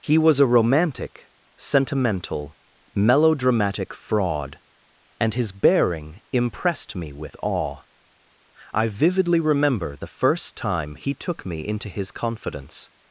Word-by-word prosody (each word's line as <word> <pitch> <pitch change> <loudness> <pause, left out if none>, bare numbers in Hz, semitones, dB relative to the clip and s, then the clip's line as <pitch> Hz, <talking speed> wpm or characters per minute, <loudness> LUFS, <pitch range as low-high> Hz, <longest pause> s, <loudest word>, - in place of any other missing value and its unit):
He 155 +1 +3
was 160 -3 +6
a 140 - +7
romantic, 125 +6 +1 0.3
sentimental, 120 - +1 0.4
melodramatic 125 -3 +3
fraud, 80 -10 -3 0.6
and 110 -2 0
his 120 -5 0
bearing 85 -2 +1
impressed 125 - 0
me 80 -5 -7
with 75 +2 -11
awe. - - -2 0.9
I 110 +1 +2
vividly 170 - +2
remember 145 - +1
the 70 - -11
first - - +2
time 75 0 -3
he 140 - -4
took 175 +3 -6
me 85 -4 -5
into 105 +1 -4
his 95 -1 -2
confidence. 115 - -4
115 Hz, 120 wpm, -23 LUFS, 90-140 Hz, 0.9 s, a